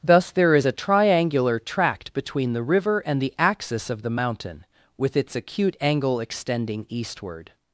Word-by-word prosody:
Thus 175 +1 +6
there 170 -4 +5
is 140 -2 +4
a 130 - +3
triangular 165 - +3
tract 115 - -2
between 135 -2 -3
the 115 0 -3
river 200 - +2
and 145 -7 -2
the 135 - -2
axis 165 - 0
of 110 -3 -5
the 120 - -5
mountain, 115 -9 -5 0.3
with 135 +2 -2
its 135 - -1
acute 190 - -2
angle 140 -4 +1
extending 115 -2 -5
eastward. 105 -8 -9
135 Hz, 165 wpm, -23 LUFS, 115-170 Hz, 0.3 s, Thus